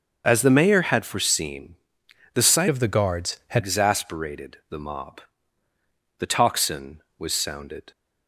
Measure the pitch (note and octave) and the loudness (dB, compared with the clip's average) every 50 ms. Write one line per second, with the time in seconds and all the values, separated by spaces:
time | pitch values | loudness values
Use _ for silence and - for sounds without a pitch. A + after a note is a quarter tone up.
0 | _ _ _ _ - A#2+ A#2+ A2+ C3 C3+ C3 C#3 D#3+ G3+ G#3 F#3+ D#3 - - A2+ | _ _ _ _ 2 2 4 4 6 6 6 6 6 6 4 2 2 2 -2 -2
1 | - - - G2 - - - - E2 D2 C#2+ C#2 C2+ - E2+ _ _ _ _ _ | -2 -4 -6 -4 -2 -2 -2 -2 -2 -8 -8 -12 -16 -18 -20 _ _ _ _ _
2 | _ _ _ _ _ _ _ B2+ A#2 - - D#3+ F3 F#3+ C#3+ B2+ B2+ G#2+ - G#2+ | _ _ _ _ _ _ _ 2 4 4 4 4 2 0 0 0 -2 0 2 2
3 | G2+ F#2+ F2 F2 F2 - - - _ _ - B2 F#2 F#2+ F2+ G#2 G2+ G2+ G2+ - | 2 2 -2 -4 -6 -8 -10 -10 _ _ -2 -2 -2 0 0 2 2 2 2 0
4 | - - F2+ D#2+ D#2+ D2+ D2 C#2+ C#2 C2+ - _ _ _ D#2+ D2+ D2 D2 D2 C#2 | -4 -8 -8 -8 -8 -8 -8 -12 -14 -18 -18 _ _ _ -12 -10 -8 -8 -8 -10
5 | C2+ - _ - - _ _ _ _ _ _ _ _ _ _ _ _ _ _ _ | -10 -12 _ -20 -20 _ _ _ _ _ _ _ _ _ _ _ _ _ _ _
6 | _ _ _ _ - - - - A#2+ A2 - - - - E2 C#2+ C#2 C#2 D2+ D#2 | _ _ _ _ -6 -4 2 2 2 2 2 -2 -4 -4 -4 -8 -12 -16 -18 -20
7 | _ _ _ _ E2+ D#2+ - - - - D2+ C#2+ C#2+ C#2+ D#2 D#2 _ - _ _ | _ _ _ _ -8 -6 -4 -4 -4 -6 -8 -12 -12 -14 -14 -16 _ -20 _ _
8 | _ _ _ _ _ | _ _ _ _ _